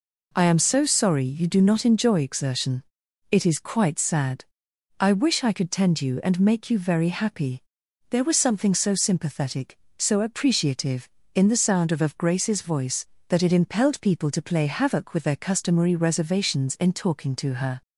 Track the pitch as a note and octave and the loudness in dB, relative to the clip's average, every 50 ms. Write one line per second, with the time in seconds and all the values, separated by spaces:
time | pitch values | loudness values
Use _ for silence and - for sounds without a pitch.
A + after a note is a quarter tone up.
0 | _ _ _ _ _ _ _ F#3+ F3+ F3 E3+ D#3+ - - - C4+ D4+ C#4 - - | _ _ _ _ _ _ _ 2 4 4 4 4 2 2 2 0 2 2 0 0
1 | A#3+ G3 D#3+ C#3 C3 B2+ C#3 D#3+ F3 F3 - G3 F#3+ G3 A3 A3 - A#3+ A3+ G#3 | 2 2 2 0 -2 -2 -2 -4 -4 0 2 4 4 4 2 2 4 2 2 4
2 | - A#3+ G#3+ E3+ C#3 B2+ - - C#3+ C3+ B2+ - - C3+ B2+ C3 _ _ _ _ | 2 2 2 2 0 -2 -4 -4 -4 -2 -2 -2 -2 -4 -4 -4 _ _ _ _
3 | _ _ _ _ _ _ - F#3+ - F3+ D3+ - _ - - A3+ G#3+ D3+ D3+ - | _ _ _ _ _ _ 0 2 2 2 0 0 _ -4 -2 0 0 0 0 -2
4 | - - F3+ D3+ C#3 C3 C3 - - _ _ _ _ _ _ _ _ _ _ _ | -4 -2 -2 -2 -2 -2 -4 -8 -12 _ _ _ _ _ _ _ _ _ _ _
5 | G3 G3 G#3 F#3+ C4 E4 - - - A#3 F#3 - F#3 - - F3+ G3 F3+ E3 - | 2 2 2 2 2 0 0 0 -2 -2 0 -2 -4 -4 0 0 2 2 2 0
6 | C#3 C3 B2+ - - F#3+ F#3 F3 G3 G#3 A3+ A3 - - A#3+ G3+ F3 F#3 F3 E3 | -2 -4 -4 -2 -2 -2 2 2 4 2 2 0 -2 -2 -2 -2 0 0 0 0
7 | E3 F3 F3+ - A3 G#3 _ - D3 B2+ B2+ B2+ _ _ _ _ _ _ _ _ | 0 -2 -2 -2 -6 -6 _ -4 -4 -4 -4 -8 _ _ _ _ _ _ _ _
8 | _ _ - A#3+ B3+ D#4+ D#4 - - C4 A3 F#3 - G3+ F3+ - - G#3 G3 F3+ | _ _ -2 -2 0 0 0 2 2 0 0 0 0 0 0 2 0 -2 -2 -2
9 | - - F#3+ E3 - D3 - - C#3+ B2+ - C#3+ B2+ - - _ _ - _ - | 0 0 0 0 -2 -6 -4 -4 -6 -4 -4 -8 -8 -10 -16 _ _ -20 _ -6
10 | - - G#3+ G3+ G#3+ A3+ _ - - C#4 G#3+ - - C#3+ C3 - - C#3 C3 B2+ | -2 -2 0 0 -2 -4 _ -2 0 0 0 2 0 -2 -2 -2 -4 -4 -4 -4
11 | - _ _ _ _ _ _ F#3+ F#3 G#3 A#3+ A#3 - - G3 F3+ E3+ E3 E3+ D3+ | -8 _ _ _ _ _ _ 2 4 4 4 2 0 2 2 2 2 0 0 0
12 | D#3+ D3 - - - E3+ F3 F#3 - - G#3+ F#3+ - E3+ D#3+ C#3 C3 B2+ - - | 0 -2 -2 -2 -2 0 0 0 0 -2 -2 -4 -2 -4 -4 -2 -2 -4 -6 -8
13 | - _ - - _ _ F#3 E3+ F#3 F3 F3+ F3 E3+ _ - G3 C4 D4 C#4 - | -8 _ -20 -20 _ _ 0 2 2 4 4 4 2 _ 0 0 0 0 0 0
14 | - G#3 E3+ - - D3 - E3+ D3+ - F3 D#3+ D3+ D3 C#3+ - B3+ C#4+ - D3+ | 0 0 0 0 -2 -4 -4 -4 -4 -2 -2 0 0 -2 0 -2 -2 0 0 -2
15 | - - - E3 - D#3+ C#3+ - - - G3 - - - F3 E3+ E3+ F3+ F3 E3 | -4 -4 -6 -2 -2 -2 -4 -2 -2 -4 -4 -2 0 2 2 2 4 2 2 2
16 | E3 E3 D#3+ - E3 D#3 F#3 G3 G3 - - C#3 C3+ C3 - _ F3+ F#3 F3+ - | 0 0 0 0 -2 -2 -2 -2 -2 -2 -2 -2 -2 -2 -2 _ 0 0 0 0
17 | - F#3+ D3+ - - C#3 C3 - - C#3 B2+ B2 C3 C3 B2+ C3 _ _ _ | -2 -2 -2 -2 -4 -6 -6 -4 -4 -4 -4 -4 -4 -6 -6 -8 _ _ _